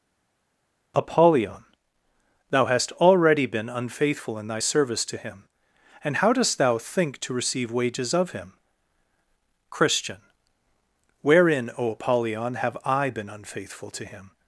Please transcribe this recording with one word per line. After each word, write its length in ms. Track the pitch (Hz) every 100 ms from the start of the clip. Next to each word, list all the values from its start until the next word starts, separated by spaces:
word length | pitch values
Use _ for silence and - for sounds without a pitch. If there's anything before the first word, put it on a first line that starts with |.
| _ _ _ _ _ _ _ _ _ 117
Apollyon 680 | - - 170 147 95 98 _ _ _ _ _ _ _ _ _
Thou 140 | 135 123
hast 260 | 123 -
already 520 | - 175 190 160 156 123
been 220 | 110 113
unfaithful 680 | 123 120 - 147 143 - 107
in 100 | 107
thy 140 | 110
service 440 | - 156 135 110 -
to 120 | 113
him, 280 | 113 98 _ _ _ _ _ -
and 140 | 151 135
how 140 | 202
dost 260 | 254 226 -
thou 200 | 131 113
think 420 | - - 160 127
to 120 | -
receive 380 | 123 - 135 117
wages 420 | 123 123 117 120
of 160 | 170 180
him? 220 | 104 90 _ _ _ _ _ _ _ _ _ _ _ _
Christian 460 | - 151 - - 95 _ _ _ _ _ _ _ _ _ _
Wherein, 500 | 139 165 175 143 117 -
O 140 | 120
Apollyon, 680 | 107 - 123 117 107 120 120
have 220 | 123 117
I 260 | 135 135 139
been 200 | 117 101
unfaithful 600 | 107 104 110 98 - 104
to 160 | - 104
him? 280 | 104 98 _